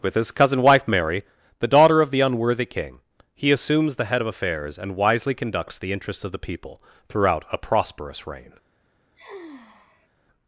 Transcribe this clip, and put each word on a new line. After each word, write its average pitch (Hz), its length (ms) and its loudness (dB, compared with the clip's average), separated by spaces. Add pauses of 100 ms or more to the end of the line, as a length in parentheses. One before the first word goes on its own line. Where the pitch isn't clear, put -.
With 95 140 -4
his 113 160 0
cousin 135 320 2
wife 139 240 6
Mary, 90 360 -2 (360)
the 117 80 -2
daughter 156 340 6
of 147 80 0
the 135 120 0
unworthy 120 440 0
king, 69 340 -10 (360)
he 143 160 0
assumes 151 460 0
the 117 80 -4
head 120 160 -2
of 113 60 -2
affairs, 80 500 -6
and 98 180 -10
wisely 113 380 2
conducts 95 440 -6
the 95 160 -6
interests 98 300 -8
of 95 80 -8
the 92 80 -10
people - 420 -12 (260)
throughout 92 440 0
a 90 60 -4
prosperous 82 680 -4
reign. 67 260 -14 (2000)